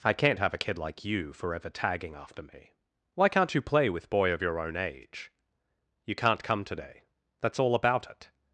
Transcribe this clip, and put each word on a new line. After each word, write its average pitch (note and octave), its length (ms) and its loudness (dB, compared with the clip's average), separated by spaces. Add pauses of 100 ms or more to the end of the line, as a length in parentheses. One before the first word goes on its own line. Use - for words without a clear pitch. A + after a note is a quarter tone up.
"I A2 100 4
can't C3+ 260 2
have G2 140 2
a F2 40 -8
kid F2 220 -4
like D#2 260 -8
you G2 280 -4
forever E2+ 380 -6
tagging F2 440 -4
after - 280 -16
me. - 300 -20 (420)
Why F#3+ 140 4
can't F#3+ 260 2
you D3+ 60 2
play C#3+ 300 2
with E2+ 200 -6
boy F#2+ 220 4
of E2 80 -2
your E2+ 180 0
own E2 180 -4
age? D2 540 -8 (760)
You G#2 80 -4
can't A2+ 280 2
come G2+ 220 -2
today, - 380 -10 (380)
that's A2+ 200 -2
all B2+ 140 4
about B2 360 2
it." - 200 -20 (240)